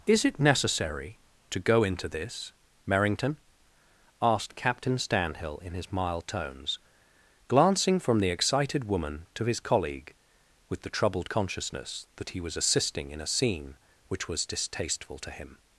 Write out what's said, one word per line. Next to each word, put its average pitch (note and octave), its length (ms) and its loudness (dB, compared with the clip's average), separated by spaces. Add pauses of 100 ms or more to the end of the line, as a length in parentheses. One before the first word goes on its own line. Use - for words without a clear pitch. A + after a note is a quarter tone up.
"Is G#3+ 180 6
it - 140 2
necessary G#2 800 2 (320)
to - 80 -4
go A2+ 240 6
into F#2 260 -2
this, - 440 -10 (360)
Merrington?" G#2 460 2 (840)
asked A2+ 360 2
Captain B2+ 420 0
Stanhill E2 640 -2
in F2 120 -10
his F2 180 -8
mild F2 360 -2
tones, C#2 520 -6 (680)
glancing F#3 520 4
from A#2 200 2
the F#2+ 120 4
excited C3+ 540 0
woman E2 500 -2
to - 100 -4
his A2+ 140 0
colleague D#2 560 0 (540)
with F#2 120 -4
the - 80 -10
troubled F#2 400 0
consciousness - 880 -4
that - 140 -10
he F#2+ 100 -8
was E2+ 160 -6
assisting D#2 560 0
in D2+ 80 -10
a D#2 80 -8
scene D#2 480 -2 (320)
which - 220 -6
was E2 160 -4
distasteful - 760 -6
to - 120 -12
him. C#2 280 -14 (180)